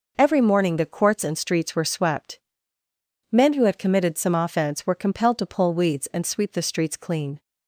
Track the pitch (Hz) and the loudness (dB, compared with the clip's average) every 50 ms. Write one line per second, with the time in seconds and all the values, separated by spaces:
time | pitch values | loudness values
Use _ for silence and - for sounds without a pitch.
0 | _ _ _ - 269 294 311 285 240 214 196 202 196 180 165 160 160 - - - | _ _ _ 2 2 4 4 4 4 4 4 4 2 0 0 -2 -2 -4 0 2
1 | 214 202 214 - - 151 165 - - - 185 170 160 - - 170 160 - - - | 2 2 2 0 -4 -6 -4 -6 -2 0 0 0 0 -2 -4 -2 -2 -2 -2 -2
2 | 185 165 147 - _ - - _ _ _ _ _ _ _ _ _ _ _ _ _ | -2 -2 -2 -4 _ -14 -20 _ _ _ _ _ _ _ _ _ _ _ _ _
3 | _ _ _ _ _ _ - 233 269 302 294 285 240 202 185 - - 190 190 196 | _ _ _ _ _ _ 4 4 4 4 4 2 2 2 0 0 -2 0 2 2
4 | 180 170 156 - - 190 175 165 170 170 - 165 156 147 147 - - - 180 _ | 2 0 -2 -2 -2 0 0 0 -2 -2 -2 -2 -2 -2 -4 -4 -4 -4 -4 _
5 | - 202 190 - 226 240 240 - 226 - - - 185 175 170 170 180 170 147 139 | -2 -4 -2 0 0 0 0 0 -6 -6 -2 0 0 0 2 0 0 0 0 -2
6 | - - - 170 170 - - - 208 - - 175 165 - - - 160 156 - - | -6 -6 -6 -6 -6 -4 -4 -4 -4 -4 -4 -6 -6 -4 -2 -2 -4 -4 -4 -10
7 | - - 170 156 147 139 143 147 _ _ _ _ _ | -6 -4 -4 -4 -4 -6 -8 -12 _ _ _ _ _